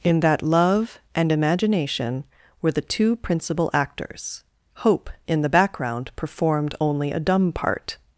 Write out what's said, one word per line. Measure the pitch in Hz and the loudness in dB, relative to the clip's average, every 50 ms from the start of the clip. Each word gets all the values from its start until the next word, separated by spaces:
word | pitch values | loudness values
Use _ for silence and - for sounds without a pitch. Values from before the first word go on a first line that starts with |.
| - | 2
In | 175 170 165 | 2 2 4
that | 156 160 151 - | 4 2 2 2
love | - 156 160 165 175 180 196 208 226 - - - _ _ _ | 0 2 2 4 4 4 2 0 -2 -4 -10 -20 _ _ _
and | 160 170 160 | 0 2 2
imagination | 156 151 151 151 170 185 220 214 214 180 147 135 - - 123 117 127 131 147 _ _ _ _ _ _ _ | 2 2 2 2 2 0 0 0 0 0 -2 -4 -4 -4 -4 -4 -4 -6 -8 _ _ _ _ _ _ _
were | - 160 | -2 0
the | 151 156 | 0 0
two | - _ - - 214 220 233 | -4 _ -2 0 2 0 0
principal | - - - 175 165 - - 165 165 165 - | -2 -2 -2 -2 -2 -2 -4 -2 -2 -2 0
actors; | - 147 139 - _ - - - - - - - - - _ _ _ _ _ _ _ | 0 0 -2 -2 _ -12 -12 -12 -12 -14 -14 -14 -14 -14 _ _ _ _ _ _ _
hope, | - - 226 185 - _ - - _ _ | 0 2 2 2 2 _ -12 -16 _ _
in | - 160 151 147 | -2 -2 0 0
the | 143 | 2
background, | 143 175 196 196 - - 139 120 117 120 131 - - | 4 4 4 2 0 -4 -4 -4 -4 -6 -6 -10 -8
performed | - - 151 - - 170 160 156 151 147 147 - - | -8 -10 -8 -4 -2 0 2 2 0 -2 -4 -2 -2
only | 156 151 147 143 147 143 | -2 0 0 0 -2 -2
a | - 160 | -4 -2
dumb | 151 180 185 190 190 175 | 0 2 2 2 2 0
part. | - - - - - - _ - - - _ _ _ | 0 -2 -2 -2 -2 -2 _ -12 -14 -14 _ _ _